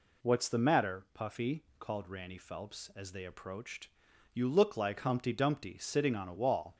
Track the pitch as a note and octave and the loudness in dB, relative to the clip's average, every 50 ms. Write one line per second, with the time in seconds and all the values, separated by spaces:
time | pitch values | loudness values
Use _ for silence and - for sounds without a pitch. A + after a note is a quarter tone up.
0 | _ _ _ _ - A#2+ B2 A#2+ - - - A#2 A#2 C#3+ E3 C#3 G#2+ G2 F#2 F#2+ | _ _ _ _ 4 4 4 4 4 0 2 2 4 6 6 4 4 2 -4 -6
1 | - _ _ - A2+ G#2+ - - A#2 B2 D3+ D#3 _ _ _ _ - - A2 G#2 | -10 _ _ -6 -6 -6 -4 -2 -2 -2 -2 -4 _ _ _ _ -6 -4 -4 -4
2 | G2 F2+ F#2+ F#2+ F2+ F2+ F#2 F2+ - - - E2 G2+ G#2 - - - - - G2 | -4 -8 -10 -10 -8 -10 -12 -14 -12 -10 -10 -10 -10 -10 -12 -14 -14 -14 -12 -12
3 | G2 F#2 F2+ G2 F#2 F2+ F2 - - F#2+ F#2+ G#2 B2 - - - - - _ _ | -12 -10 -10 -10 -10 -10 -12 -12 -10 -8 -8 -8 -8 -10 -12 -14 -14 -18 _ _
4 | _ _ _ _ _ _ _ A#2 B2 B2+ C#3+ F#3+ G#3 G#3 - A2+ G#2 G2+ G#2 - | _ _ _ _ _ _ _ 0 0 4 6 6 6 6 4 0 0 0 0 0
5 | - C3 B2+ B2 - B2 A#2 G#2+ C3+ D3 D3+ - - F#2+ E2+ - - - - D3 | 0 0 0 2 0 -2 0 2 2 2 2 0 -4 -12 -12 -10 -12 0 0 2
6 | D3 C#3 A#2 G#2 F#2+ F2+ F2 F#2+ A#2+ C3 A2+ E2+ D#2 - - | 2 2 0 0 -4 -8 -4 0 2 2 2 2 -2 -6 -14